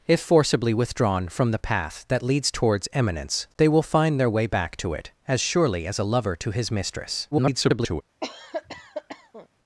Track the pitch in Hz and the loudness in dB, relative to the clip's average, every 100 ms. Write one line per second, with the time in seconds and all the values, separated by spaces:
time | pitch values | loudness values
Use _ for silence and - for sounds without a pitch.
0 | - 165 - 165 139 127 117 110 120 - | 2 2 6 6 6 2 2 0 -2 2
1 | 110 92 90 - 120 110 - 104 78 - | 2 2 -2 0 0 0 -2 -2 -2 -12
2 | - 127 120 143 - - 120 101 - 147 | -4 -2 0 0 -2 0 2 2 -2 -2
3 | 113 80 71 - - - 156 156 - 160 | 0 -2 -6 -6 -8 2 4 4 2 2
4 | 160 139 123 107 110 104 85 - 92 73 | 2 2 2 0 0 -2 -4 -6 -6 -6
5 | - _ - 131 - 180 151 90 82 107 | -10 _ -4 -2 0 2 2 0 -4 -4
6 | 101 120 104 85 117 98 113 107 - - | 0 0 -2 -4 -4 -4 -2 -4 -4 -8
7 | - - - 147 135 123 139 113 117 80 | -8 -8 -2 0 0 2 0 0 0 -4
8 | _ _ - - - 311 - - - 302 | _ _ -12 -12 -10 -10 -10 -18 -14 -14
9 | _ - _ - - _ | _ -20 _ -20 -20 _